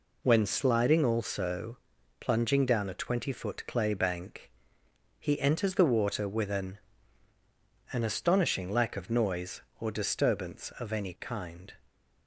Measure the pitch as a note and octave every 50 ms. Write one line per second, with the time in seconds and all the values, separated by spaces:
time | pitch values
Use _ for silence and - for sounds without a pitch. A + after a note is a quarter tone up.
0 | _ _ _ _ _ C3 A#2 A2 G#2+ - - - - C3 A#2 A#2 A#2+ C3+ D#3 E3
1 | D3+ A#2+ A#2 A#2 - - - - F#2+ F2+ F2+ F2+ F#2+ G#2 B2 _ _ _ _ _
2 | _ _ _ _ - - A#2 A2+ A#2 - C#3 C#3 C3+ A#2+ A#2+ G#2+ G2+ G2 F2+ -
3 | - - B2 A#2+ - C#3 B2+ - - G#2+ - - - - - A#2+ G#2+ G#2+ G#2+ F#2+
4 | F#2+ F#2 F2+ F2 F2+ G#2 - - - - _ _ _ _ _ _ _ _ _ _
5 | _ _ _ _ - - D3 - - C#3 D#3 - - F#3+ F3+ - F3+ C#3 A#2+ A2
6 | G#2 G2+ - - G#2 G2+ G2+ A2 G#2+ G2 G2+ G2 F#2+ F#2 F#2+ - _ _ _ _
7 | _ _ _ _ - _ _ _ _ _ _ _ _ _ _ _ _ - - B2
8 | A#2 A2 - - - E3+ F3+ G3+ E3 - - - F#2 F2+ G#2 A#2+ A#2+ A2+ - -
9 | F2 G2 A2+ A#2+ A2+ G2 F2+ F2+ F2+ - - - - _ _ _ A#2 A2 G#2 A2
10 | G2+ - - - D3 B2+ G#2+ F#2 F#2+ F2 - - - - - - A#2+ G2+ A2 G#2+
11 | G2+ F#2+ F2+ _ - - A#2+ G#2+ F2+ E2+ E2+ F2 F#2 - - - _ _ _ _
12 | _ _ _ _ _